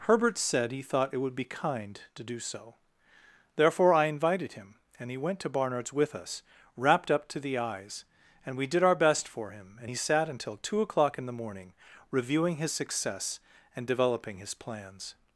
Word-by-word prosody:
Herbert 230 0 +5
said 120 -9 +1
he 135 +1 -6
thought 135 0 0
it 130 - -2
would 130 -1 -3
be 130 - -3
kind 125 - -6
to - - -12
do 120 +1 -8
so; 115 0 -9 0.8
therefore 165 +4 +7
I 155 -2 +7
invited 165 +4 0
him, 105 0 -18 0.2
and 120 0 -10
he 130 - -7
went 175 +8 -3
to 160 - -4
Barnard's 130 -3 -2
with 150 +1 +1
us, - - -8 0.3
wrapped 150 +7 +4
up 150 0 +2
to 155 - -7
the 135 -3 -3
eyes, 105 -4 -6 0.4
and 130 -1 -8
we 135 - 0
did 175 +6 +1
our 185 0 +7
best 155 -3 +4
for 110 -4 -9
him, 100 0 -19
and 120 0 -11
he 125 - -7
sat 155 +6 +2
until 115 -6 -8
two 210 - -2
o'clock 155 -9 +2
in - - -7
the 125 - -8
morning, 100 -6 -11 0.4
reviewing 150 +6 +1
his 160 -2 -1
success - - -2 0.4
and 125 -1 -8
developing 125 -5 0
his 100 +2 -7
plans. 95 -5 -12
130 Hz, 195 wpm, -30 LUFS, 115-155 Hz, 0.8 s, therefore